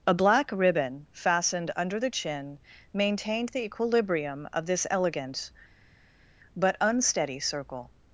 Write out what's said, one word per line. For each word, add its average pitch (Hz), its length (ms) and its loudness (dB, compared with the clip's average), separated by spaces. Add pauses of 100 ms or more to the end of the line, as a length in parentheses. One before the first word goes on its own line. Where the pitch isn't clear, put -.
A 185 80 6
black 202 360 4
ribbon 151 640 2
fastened 175 640 0
under 185 240 -2
the 254 100 0
chin 143 480 -6 (360)
maintained 208 560 0
the 247 140 -4
equilibrium 190 920 0
of 165 100 -2
this 180 260 0
elegant, 156 640 -2 (1040)
but 185 240 2
unsteady 196 580 0
circle. 131 540 -8 (220)